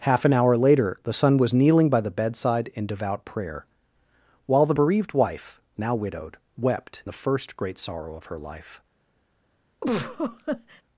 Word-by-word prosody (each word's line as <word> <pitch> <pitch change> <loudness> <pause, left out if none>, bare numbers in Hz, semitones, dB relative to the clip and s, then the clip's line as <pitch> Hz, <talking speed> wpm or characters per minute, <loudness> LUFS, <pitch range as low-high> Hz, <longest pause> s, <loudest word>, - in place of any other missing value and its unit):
Half 130 0 +1
an 145 - +6
hour 125 -1 +4
later 135 +2 +4
the 115 - -4
son 140 +1 +5
was 125 -2 +2
kneeling 155 +5 +6
by 120 -6 +2
the 105 - -5
bedside 115 +2 -1
in 105 -2 -7
devout 100 -1 -6
prayer, 80 -9 -10 0.8
while 135 +3 +5
the 155 - +1
bereaved 165 +8 +1
wife, 130 -6 -2 0.2
now 115 +3 -3
widowed, 105 -4 -7 0.2
wept - - -4
the - - -11
first 135 0 -4
great 95 -2 -7
sorrow 80 -1 -6
of 80 - -18
her - - -10
life. 75 +2 -16
120 Hz, 155 wpm, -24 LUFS, 105-135 Hz, 0.8 s, an